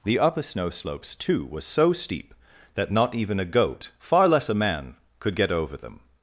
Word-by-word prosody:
The 110 +4 +2
upper 160 +1 +3
snow 90 -11 -3
slopes, 85 -4 -7
too, - - -1
were 80 0 -10
so 160 +3 +4
steep 175 0 -7 0.4
that - - -2
not 115 +3 +3
even 105 -4 -2
a 95 - -2
goat, 85 - 0
far 185 +3 +5
less 155 -6 +4
a 110 - +1
man, 80 -12 -1 0.2
could - - -3
get - - +2
over 80 -4 -2
them. - - -15
105 Hz, 200 wpm, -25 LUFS, -, 0.4 s, far